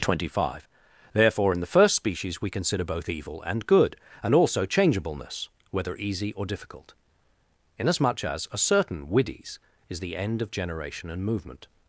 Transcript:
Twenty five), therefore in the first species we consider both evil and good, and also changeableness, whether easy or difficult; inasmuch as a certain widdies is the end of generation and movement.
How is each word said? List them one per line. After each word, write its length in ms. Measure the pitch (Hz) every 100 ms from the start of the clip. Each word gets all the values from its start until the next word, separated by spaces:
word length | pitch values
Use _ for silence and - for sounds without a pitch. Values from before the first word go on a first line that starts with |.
Twenty 320 | - 82 82
five), 320 | - 73 71 _ _ _ _ -
therefore 400 | 107 110 - 101
in 80 | 87
the 60 | 87
first 280 | 175 202
species 460 | - 110 87 95 82
we 100 | 101
consider 340 | 101 90 95
both 260 | 87 85 82
evil 320 | 80 76 82
and 240 | 80 110 -
good, 300 | 190 80 - - -
and 120 | 107
also 300 | 147 165 - 95
changeableness, 840 | - 190 104 80 73 60 - - _ _
whether 220 | 95 90 82
easy 360 | 104 90 104
or 140 | 98 98
difficult; 480 | 101 - 65 - _ _ _ _ _ _ _ _ -
inasmuch 460 | 135 175 135 113
as 240 | 90 78 -
a 80 | 113
certain 520 | - 202 - 80 71
widdies 500 | 110 - - - - _ _ _
is 100 | 87
the 160 | 90 85
end 240 | 101 113
of 100 | 110
generation 600 | - 90 80 73 - 85
and 160 | 87 101
movement. 420 | 110 - 62 - _